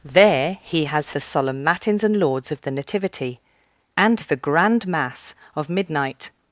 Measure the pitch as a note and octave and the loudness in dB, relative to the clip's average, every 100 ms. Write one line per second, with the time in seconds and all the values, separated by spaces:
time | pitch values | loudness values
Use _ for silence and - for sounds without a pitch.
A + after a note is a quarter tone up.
0 | C#3 D#3 G#3 C#3 D3+ G3 - E3+ D3 D3+ | 2 6 6 6 0 -4 -4 -2 0 -2
1 | - C#3 - D3+ C3+ C3+ D3 F3+ - G#3 | -2 -4 -2 0 0 0 -2 0 0 2
2 | G#3+ G#3+ D#3 C3 - D3 C#3+ C3+ C#3 G3+ | 2 2 2 0 -4 -6 -4 -6 -4 -4
3 | F#3+ - C3 B2 _ _ _ _ _ - | -4 -4 -8 -8 _ _ _ _ _ 0
4 | G#3 A3+ - C3+ D3 D#3 G3+ A#3 F#3 E3 | 2 2 0 -2 2 2 4 2 0 -4
5 | C3 - - - - - D3 F3+ F#3 D3 | -4 -6 -10 -12 -10 -8 -4 -4 -2 -2
6 | C3+ - - _ _ | -2 -6 -16 _ _